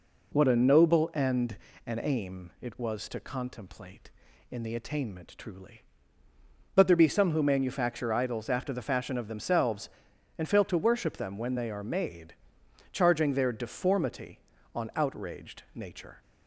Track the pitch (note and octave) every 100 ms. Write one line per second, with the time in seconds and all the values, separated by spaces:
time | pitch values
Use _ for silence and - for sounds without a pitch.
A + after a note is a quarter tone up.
0 | _ _ _ C#3+ C3 A#2+ B2+ D3 E3 E3
1 | E3 D3+ C3 B2+ A#2+ G#2+ - - - A2+
2 | D#3 C3 F#2 F#2 F2 _ A#2+ - A#2 G#2+
3 | - A#2 - C3 B2 - G2 - F#2 G2+
4 | - _ - - _ B2 A2 A#2 - D3+
5 | B2 F2+ E2+ - B2 F#2 F#2 A#2 _ _
6 | _ _ - _ - - - - F#3+ E3+
7 | D#3 - F#3+ D#3 C#3+ C#3 C3 A#2+ B2 -
8 | A#2+ A2 B2+ A2+ G#2+ B2+ - B2 A#2 B2+
9 | - B2 G#2+ G#2+ - F3+ B2+ G#2 - -
10 | _ _ _ - D#3+ G#3 G3+ E3+ G3+ A#3+
11 | D#3+ - G2+ G2 A#2+ B2 A#2 G#2 G2+ F3
12 | D#3 E2+ E2 - - _ - - - -
13 | F3 D#3+ D3 C3+ B2+ A2 A#2+ - F3+ G3
14 | C3+ - F#2+ F2+ _ _ _ - A2+ -
15 | C#3+ - F#2 E2 E2 - - - F#2+ -
16 | - - _ _